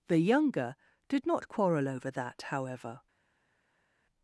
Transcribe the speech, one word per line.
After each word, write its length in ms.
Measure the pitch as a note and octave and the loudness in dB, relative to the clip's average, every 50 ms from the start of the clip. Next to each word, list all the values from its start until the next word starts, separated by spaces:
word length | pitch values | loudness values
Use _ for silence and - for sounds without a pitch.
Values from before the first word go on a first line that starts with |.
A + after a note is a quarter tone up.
| _ | _
The 100 | - F3+ | 2 2
younger 580 | D#3+ E3 G3 A#3+ D4 D#4 C#4 - C#3 B2 A#2 C3+ _ _ _ _ _ _ | 4 4 4 4 4 4 2 0 0 -4 -4 -8 _ _ _ _ _ _
did 200 | _ C#4 C#4+ - | _ -2 -2 0
not 200 | E4+ E4+ - - | 0 -2 -2 -2
quarrel 400 | _ - - G3+ F3+ E3 D3 C3+ | _ -2 0 2 2 4 2 0
over 220 | C3+ C3 B2+ - C3+ | -2 -4 -6 -8 -6
that, 340 | C3+ C3+ B2 B2 - - - | -6 -6 -6 -6 -8 -12 -8
however. 580 | - D#3 C#3 C3 B2+ B2+ A#2+ - A#2 A#2 C3 _ _ _ _ _ _ _ _ _ _ _ _ _ _ _ _ _ _ _ _ _ _ _ _ | -6 -4 -4 -4 -6 -8 -10 -10 -12 -12 -14 _ _ _ _ _ _ _ _ _ _ _ _ _ _ _ _ _ _ _ _ _ _ _ _